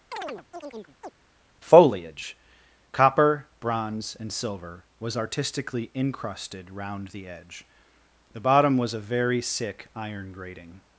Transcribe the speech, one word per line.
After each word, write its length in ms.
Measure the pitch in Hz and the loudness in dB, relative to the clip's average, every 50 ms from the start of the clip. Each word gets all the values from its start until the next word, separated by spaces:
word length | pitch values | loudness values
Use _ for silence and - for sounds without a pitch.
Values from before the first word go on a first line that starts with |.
| _ _ - 453 392 330 254 220 247 _ - 349 294 294 247 220 190 - 139 _ - - _ _ _ _ _ _ _ _ _ _ | _ _ -10 -10 -8 -10 -10 -12 -16 _ -18 -16 -16 -14 -14 -16 -16 -18 -20 _ -20 -20 _ _ _ _ _ _ _ _ _ _
Foliage 760 | - - 160 170 175 135 104 90 85 80 78 - - - - _ _ _ - _ _ _ _ _ _ _ | 6 10 12 12 12 10 4 0 -10 -12 -14 -14 -14 -14 -16 _ _ _ -20 _ _ _ _ _ _ _
copper, 540 | - - 131 135 131 - 151 147 151 147 139 _ _ _ | 2 4 4 6 6 6 4 4 2 0 -6 _ _ _
bronze, 560 | - 117 117 113 110 107 107 110 107 - - - | -4 -2 -2 -2 -4 -6 -6 -8 -8 -10 -12 -10
and 120 | 110 107 | -10 -10
silver, 520 | - - - 110 101 92 87 85 85 90 - _ _ _ | -8 -6 -6 -6 -8 -8 -12 -14 -16 -18 -20 _ _ _
was 160 | 113 117 107 | -8 -6 -4
artistically 760 | 117 110 113 - 147 135 - - 143 131 - - 120 117 - _ | -4 -4 -4 -4 -4 -4 -4 -6 -6 -8 -4 -6 -6 -6 -4 _
incrusted 760 | 131 131 139 123 - - 107 95 - - - - 95 90 90 | -2 -2 -2 -2 -4 -8 -8 -8 -10 -12 -14 -14 -14 -14 -12
round 360 | 95 98 98 101 101 98 98 | -12 -10 -8 -8 -8 -8 -10
the 200 | 95 98 101 95 | -10 -12 -14 -12
edge. 380 | 92 87 85 87 87 - - - _ _ _ _ _ _ _ _ _ _ _ _ _ _ | -12 -14 -16 -16 -18 -20 -20 -20 _ _ _ _ _ _ _ _ _ _ _ _ _ _
The 60 | 117 | -4
bottom 380 | 101 131 135 143 143 143 135 | 2 4 6 6 6 6 4
was 160 | 127 120 113 117 | 2 0 -2 -4
a 60 | 110 | -8
very 420 | 104 101 120 120 123 123 123 120 | -6 -4 -2 0 0 2 0 0
sick 460 | 120 - - - 120 104 98 - - - _ | -2 -4 -6 -6 -6 -8 -8 -12 -18 -16 _
iron 360 | 113 110 107 104 101 98 98 | -10 -10 -8 -8 -10 -10 -12
grating. 500 | 92 95 92 92 90 87 85 85 87 95 _ _ _ | -12 -14 -14 -14 -14 -16 -18 -20 -20 -20 _ _ _